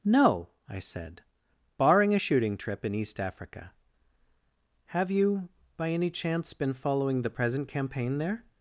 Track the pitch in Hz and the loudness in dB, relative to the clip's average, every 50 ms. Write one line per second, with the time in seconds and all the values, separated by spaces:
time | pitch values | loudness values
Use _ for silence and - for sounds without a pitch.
0 | _ 202 226 269 285 196 107 85 87 - _ _ _ - 104 95 - - - 87 | _ 4 6 6 6 6 4 2 -4 -10 _ _ _ -12 -12 -10 -10 -10 -10 -10
1 | 82 82 85 - _ _ _ _ _ _ _ _ _ _ _ - 131 143 175 202 | -10 -10 -14 -18 _ _ _ _ _ _ _ _ _ _ _ 2 4 6 6 6
2 | 208 208 208 196 - - 156 131 113 107 101 98 - 113 101 - - 107 101 107 | 4 4 2 0 2 2 2 2 2 0 -2 -4 -4 -6 -6 -4 -4 -4 -2 -2
3 | 107 - - - 98 92 - - 87 - - - 85 87 _ _ _ _ _ _ | -4 -6 -6 -6 -6 -6 -6 -10 -18 -16 -16 -18 -18 -18 _ _ _ _ _ _
4 | _ _ _ _ _ _ _ _ _ _ _ _ _ _ _ _ _ _ - 175 | _ _ _ _ _ _ _ _ _ _ _ _ _ _ _ _ _ _ -2 -2
5 | 190 185 196 196 196 202 202 196 180 175 _ _ _ _ _ - 160 165 165 170 | 0 2 2 2 2 2 2 -2 -4 -10 _ _ _ _ _ -6 -4 -2 0 0
6 | 175 175 170 - - 170 165 170 165 - - _ 147 135 131 131 - 143 139 139 | 0 -2 -2 -4 -4 -2 -2 -2 -4 -6 -6 _ -2 -2 -2 -2 -2 0 0 2
7 | 139 135 135 127 120 117 - - 123 120 123 139 143 - - 147 135 131 - 135 | 2 2 0 0 0 -2 -2 0 -2 0 0 -2 -6 -4 -4 -4 -4 -4 -4 -4
8 | 120 123 135 147 156 175 214 233 - _ _ _ | -2 -2 -2 -2 -2 -4 -4 -6 -10 _ _ _